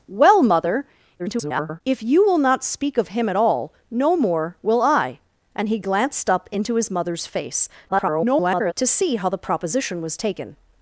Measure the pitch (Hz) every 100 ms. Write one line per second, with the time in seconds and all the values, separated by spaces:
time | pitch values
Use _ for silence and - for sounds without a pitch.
0 | - 196 311 415 247 165 170 233 - _
1 | _ _ 180 233 147 147 156 160 - 262
2 | 220 311 415 349 262 254 - - 285 240
3 | 190 208 226 185 226 135 123 _ _ 233
4 | 294 359 214 165 160 - 208 233 247 277
5 | 127 127 _ _ _ - 208 214 190 190
6 | 269 - - 185 - 196 214 233 220 180
7 | 175 170 - 185 143 - - - _ 196
8 | 185 156 226 277 180 185 170 - 262 -
9 | 370 226 180 185 - 165 170 240 - 175
10 | 160 - 214 170 110 - _ _